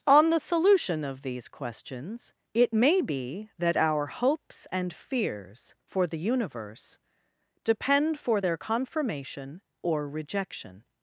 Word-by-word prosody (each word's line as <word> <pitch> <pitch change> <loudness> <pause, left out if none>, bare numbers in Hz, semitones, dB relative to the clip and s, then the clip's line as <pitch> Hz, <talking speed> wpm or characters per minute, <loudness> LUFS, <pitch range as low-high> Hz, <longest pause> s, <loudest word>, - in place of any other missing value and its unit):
On 300 +4 +9
the 330 - +4
solution 330 - +4
of 135 -1 -6
these 125 -3 -6
questions 130 - -9 0.2
it 235 +1 +4
may 280 +12 +6
be 145 - -5
that 170 0 +2
our 150 -2 +2
hopes 275 - -1
and 180 -1 -2
fears 115 - -5
for 185 -2 0
the 165 0 -5
universe 155 - -3 0.7
depend 280 +7 +3
for 225 -7 +1
their 180 -3 +1
confirmation 180 - -4 0.2
or 155 -4 0
rejection. 150 - -6
180 Hz, 125 wpm, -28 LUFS, -, 0.7 s, On